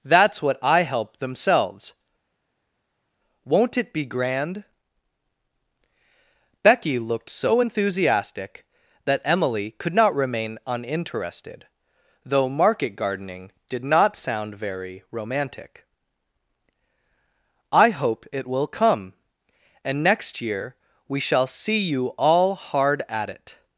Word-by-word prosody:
That's 205 +5 +6
what 140 -3 0
I 165 +7 +5
help 115 - -4
themselves. 130 -2 0 1.5
Won't 240 +3 +2
it 245 - -2
be 150 -3 -4
grand?" 135 +11 -3 2.0
Becky 155 - +5
looked 115 0 -5
so 235 - +3
enthusiastic 200 - 0 0.4
that 140 0 +1
Emily 120 - 0
could 170 +1 -5
not 220 -3 +5
remain 115 -5 -3
uninterested, 125 - -6 0.6
though 135 -1 +1
market 165 - +1
gardening 95 -1 -7 0.2
did 125 -1 -7
not 160 +9 +4
sound 105 -1 -2
very 95 -2 -9
romantic. 130 +5 -7 1.9
"I - - +8
hope 110 - -3
it 135 -2 -6
will 130 +3 -2
come, 100 - +1 0.7
and 135 +2 -3
next 195 - +2
year 110 +3 -5 0.3
we 140 0 -3
shall 130 -1 +2
see 215 +12 +1
you 140 -10 -1
all 180 +5 +4
hard 145 -5 0
at 110 -2 -4
it. - - -15
135 Hz, 110 wpm, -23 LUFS, 115-175 Hz, 2.0 s, I